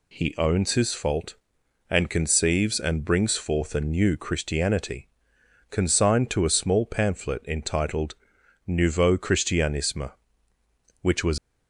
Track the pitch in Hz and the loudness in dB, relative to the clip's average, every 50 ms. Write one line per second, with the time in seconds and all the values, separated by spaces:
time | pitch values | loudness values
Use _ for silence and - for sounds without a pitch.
0 | _ _ - - 82 76 - - 82 80 85 92 98 - - 123 120 - - - | _ _ -6 -4 -4 -4 0 0 2 2 2 2 2 0 0 0 0 0 -2 -4
1 | - 76 73 76 - - - _ _ _ _ _ _ _ _ _ _ _ 85 87 | -2 -2 -2 -2 -6 -8 -18 _ _ _ _ _ _ _ _ _ _ _ 0 0
2 | 87 80 - 87 80 78 - - - 82 85 95 104 107 - - 65 85 82 78 | 0 2 0 0 0 2 2 2 4 4 4 2 2 0 -2 -2 -2 -2 -2 -2
3 | 73 85 87 90 107 107 - - - - 76 76 71 - - 73 73 76 78 87 | 0 2 2 2 2 0 -2 -4 -2 -2 -2 -2 -2 -2 -4 -4 -2 -2 0 2
4 | 104 101 80 - - - 90 - - - 82 78 87 98 107 92 - - - 64 | 2 2 2 -2 -4 -6 -6 -6 -6 -4 -2 0 0 0 0 -2 -2 -6 -12 -12
5 | - _ _ _ _ _ _ _ _ _ _ _ _ _ - - 95 85 - - | -12 _ _ _ _ _ _ _ _ _ _ _ _ _ -2 -2 0 2 2 2
6 | 107 101 110 120 127 123 - 98 85 78 - - - 95 92 107 117 - - - | 4 4 4 2 2 0 0 0 0 2 0 0 0 2 2 2 0 -2 -2 -2
7 | 107 104 90 - - - 67 - - 71 78 78 - - - 78 76 76 - 78 | 0 0 -2 -4 -6 -6 -6 -6 -6 -6 -6 -6 -4 -4 -2 -2 -2 -2 -2 -4
8 | 78 78 - _ _ _ _ _ _ _ _ _ _ - 90 85 87 85 78 87 | -4 -4 -6 _ _ _ _ _ _ _ _ _ _ -4 0 2 2 2 4 4
9 | 87 90 92 90 - - 87 - - - 90 82 78 76 73 71 - - - 73 | 4 4 4 2 2 0 0 0 0 0 0 2 2 0 0 -2 -4 -4 -4 -6
10 | 69 64 - _ _ _ _ _ _ _ _ _ _ _ _ _ _ _ _ _ | -8 -10 -12 _ _ _ _ _ _ _ _ _ _ _ _ _ _ _ _ _
11 | - 92 85 - - 85 78 73 _ _ _ _ _ | 0 0 0 2 0 -2 -2 -2 _ _ _ _ _